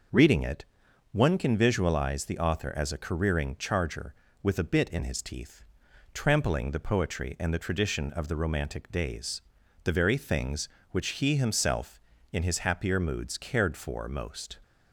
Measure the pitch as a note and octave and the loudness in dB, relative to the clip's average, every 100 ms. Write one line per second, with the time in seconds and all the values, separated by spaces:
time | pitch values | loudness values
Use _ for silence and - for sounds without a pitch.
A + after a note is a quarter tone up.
0 | _ G#2 D#3 D2 B1+ D2 - _ _ _ | _ 6 8 6 0 -6 -12 _ _ _
1 | _ G2 C#3 F#3+ D3 G#2+ A#2+ A2+ F2+ D#2 | _ 4 4 4 2 4 4 4 2 2
2 | C#2 C#2 - F#2+ E2 D#2+ - - D2 D2 | 0 -4 -6 -2 0 0 -4 -4 -4 -6
3 | - E2+ G2+ E2+ C#2 C2+ - G2+ E2+ - | -6 0 2 2 0 -6 -2 0 0 -4
4 | - - _ _ G2 G2 F2 D#3 C#3+ E2+ | -12 -16 _ _ -2 0 0 0 0 -2
5 | C2 C2 - B1+ A#1+ - - _ _ - | -4 -6 -8 -12 -12 -18 -20 _ _ -20
6 | - - D3 D3 A#2+ D2 B1+ D#2 - G2+ | -16 -2 2 4 2 0 -2 -4 0 0
7 | D#2+ - C2+ - E2+ E2 - F2+ G#2 - | 0 -4 -8 -4 -2 -2 -2 -2 -2 -2
8 | C#2+ C#2+ D#2 D#2 D#2+ D2+ C#2+ D#2 - F2 | -4 -6 -4 -2 0 -2 -2 -8 -6 -4
9 | D2 A1+ - - _ _ _ - - E2+ | -4 -6 -10 -10 _ _ _ -4 0 4
10 | F2 C3+ - D2+ B1+ D2 - - _ F#2 | 4 2 0 -2 0 -4 -8 -14 _ -4
11 | - - C3+ D3 A#2+ - - A#1 - - | -4 -2 0 2 2 2 0 -2 -6 -18
12 | _ _ - F2+ F2+ F2+ F2+ F2 G2 F#2 | _ _ -6 -2 0 0 -2 -2 0 0
13 | E2+ B1 A#1+ - - A#2+ F#2 D2 - A#1 | 0 -2 -6 -10 -2 0 2 0 -8 -8
14 | A#1 C#2 A1 - - - - _ _ | -6 -6 -8 -10 -16 -16 -20 _ _